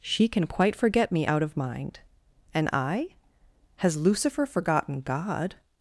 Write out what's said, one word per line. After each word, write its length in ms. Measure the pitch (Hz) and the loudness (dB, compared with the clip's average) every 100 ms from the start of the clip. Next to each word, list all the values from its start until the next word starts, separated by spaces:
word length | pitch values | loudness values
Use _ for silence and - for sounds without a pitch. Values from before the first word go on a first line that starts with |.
She 260 | - - 226 | -4 2 2
can 200 | 214 160 | 2 -2
quite 280 | - 196 | 2 2
forget 380 | - 226 233 226 | 2 2 2 2
me 160 | 165 | 0
out 180 | 147 151 | 2 0
of 140 | 151 151 | 0 -2
mind 420 | 131 120 139 - - _ _ _ - | -6 -6 -8 -12 -20 _ _ _ -4
and 160 | 160 156 | 0 0
I? 380 | - 131 202 349 _ _ _ - _ _ - | 0 -2 -4 -6 _ _ _ -20 _ _ 0
Has 200 | 180 151 | 0 4
Lucifer 480 | 165 208 294 - | 2 2 0 -2
forgotten 560 | 285 180 175 151 - 139 | -2 -2 0 0 0 -6
God?" 540 | 135 135 196 156 175 - _ _ | -4 -4 -4 -4 -4 -8 _ _